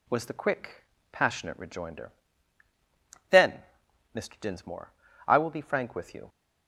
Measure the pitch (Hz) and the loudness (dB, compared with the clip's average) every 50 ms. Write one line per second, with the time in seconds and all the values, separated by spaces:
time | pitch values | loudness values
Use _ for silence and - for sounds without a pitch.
0 | _ _ 120 117 - - 127 - - 208 196 - - - - - _ _ _ _ | _ _ -4 -4 -4 -8 -12 -4 -2 -2 -2 -2 -8 -20 -20 -20 _ _ _ _
1 | _ _ - - 143 120 - - - 85 - - 92 82 - 92 87 82 80 - | _ _ -4 -2 -2 -2 -2 -4 -10 -10 -10 -10 -12 -12 -10 -10 -10 -10 -10 -14
2 | 57 - _ _ _ _ _ _ _ _ _ _ _ _ _ _ _ _ _ _ | -16 -16 _ _ _ _ _ _ _ _ _ _ _ _ _ _ _ _ _ _
3 | _ _ - - _ _ - 185 170 110 - - - - _ _ _ _ _ _ | _ _ -20 -20 _ _ 8 8 8 8 0 -10 -20 -20 _ _ _ _ _ _
4 | _ _ _ 113 - - - _ - 104 92 85 - 90 87 87 85 - _ _ | _ _ _ -8 -8 -8 -14 _ -8 -8 -8 -8 -10 -12 -12 -12 -12 -18 _ _
5 | _ - - - - - 123 147 160 165 - 156 143 - - 135 123 113 - 90 | _ -20 -20 -10 2 4 4 4 4 0 -6 -10 -6 -4 -4 -4 -4 -6 -8 -10
6 | 80 - - - - - _ _ _ _ _ _ _ | -10 -10 -16 -18 -18 -18 _ _ _ _ _ _ _